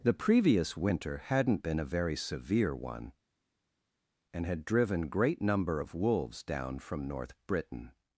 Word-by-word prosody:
The 120 - +5
previous 215 - +5
winter 70 - -1
hadn't 130 - +2
been 80 -1 -2
a 80 - -3
very 85 +2 -1
severe 95 - 0
one, 60 -2 -10 1.2
and 85 -1 -3
had 85 -3 -4
driven 105 -8 +2
great 125 - +2
number 95 -6 +1
of - - -7
wolves 110 +7 0
down 65 +1 -5
from 70 0 -7
North 70 -3 -7
Britain. - - -4
85 Hz, 145 wpm, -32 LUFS, 70-110 Hz, 1.2 s, The